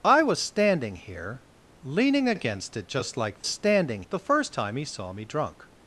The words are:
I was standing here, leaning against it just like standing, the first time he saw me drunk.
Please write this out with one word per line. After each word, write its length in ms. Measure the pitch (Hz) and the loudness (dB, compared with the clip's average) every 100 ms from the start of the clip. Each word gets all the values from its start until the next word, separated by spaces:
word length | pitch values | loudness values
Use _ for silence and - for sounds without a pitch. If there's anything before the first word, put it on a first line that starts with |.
I 200 | 214 285 | 6 6
was 160 | 294 170 | 6 0
standing 560 | - - 208 175 113 | -2 2 2 2 -2
here, 500 | 90 - 87 90 123 - _ - - | -8 -12 -10 -8 -10 -16 _ -20 -16
leaning 440 | 127 160 269 277 254 | -4 0 2 4 2
against 480 | 202 117 98 - | 0 -2 -4 -6
it 120 | 113 98 | -8 -4
just 300 | 131 117 - | -4 -2 -2
like 260 | 107 - - | -4 -4 -8
standing, 560 | - 208 202 160 104 - | 0 4 4 2 -4 -4
the 100 | 185 | -6
first 360 | - 294 277 | 2 0 2
time 200 | - 104 | -4 -4
he 100 | 120 | -4
saw 280 | 147 - 92 | -8 -8 -10
me 100 | 98 | -10
drunk. 440 | 113 151 117 - - - | -6 -4 -4 -8 -20 -20